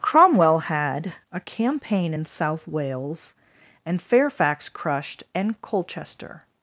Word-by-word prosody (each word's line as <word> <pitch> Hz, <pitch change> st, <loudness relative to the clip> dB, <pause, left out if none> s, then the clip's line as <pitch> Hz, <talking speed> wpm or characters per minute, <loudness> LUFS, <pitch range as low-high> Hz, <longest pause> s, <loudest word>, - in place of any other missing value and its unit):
Cromwell 305 Hz, -, +7 dB
had", 150 Hz, +2 st, -2 dB, 0.2 s
a 180 Hz, -, -6 dB
campaign 220 Hz, -, -2 dB
in 155 Hz, 0 st, -4 dB
South 155 Hz, 0 st, -4 dB
Wales, 145 Hz, +1 st, -6 dB, 0.5 s
and 175 Hz, +2 st, -2 dB
Fairfax 240 Hz, -, +2 dB
crushed 145 Hz, -3 st, -5 dB
and 210 Hz, +4 st, -2 dB
Colchester. 190 Hz, -5 st, -7 dB
170 Hz, 110 wpm, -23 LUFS, 150-220 Hz, 0.5 s, Cromwell